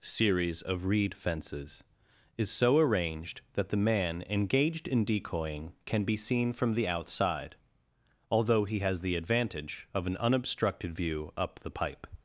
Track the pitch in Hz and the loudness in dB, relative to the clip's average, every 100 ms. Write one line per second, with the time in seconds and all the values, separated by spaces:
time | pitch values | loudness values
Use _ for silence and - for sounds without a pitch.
0 | - - 110 90 87 82 - 92 95 104 | -2 2 4 4 0 -2 -4 -2 2 2
1 | 101 - 90 80 - 71 71 - _ _ | 2 -2 -2 -2 -4 -8 -10 -14 _ _
2 | _ _ _ - 107 - 123 147 151 98 | _ _ _ -4 -2 2 4 6 4 2
3 | 85 78 85 - _ - 92 104 107 107 | 0 -4 -8 -12 _ -4 0 2 2 2
4 | 87 85 - 101 101 135 151 160 - 127 | 0 -2 -2 -2 2 2 2 -2 -2 0
5 | 107 104 - 85 80 76 80 - - 110 | 2 0 -2 -4 -2 -4 -8 -14 -4 -2
6 | 101 107 - 123 120 120 120 110 95 85 | 0 -2 0 0 0 0 0 0 0 -2
7 | 82 - 95 78 76 - _ _ _ _ | -4 0 0 0 -6 -14 _ _ _ _
8 | _ _ _ 113 113 113 101 107 98 92 | _ _ _ 0 4 2 2 0 0 0
9 | 92 87 82 117 120 80 73 - - 98 | 0 -2 2 0 2 -4 -8 -12 -6 -4
10 | 90 92 120 131 123 - 104 - 87 82 | -2 0 2 2 0 0 0 0 -8 -2
11 | 82 78 78 - 90 - - - 78 69 | -2 -2 -6 -4 -4 -4 -12 -4 -4 -4
12 | - - | -16 -16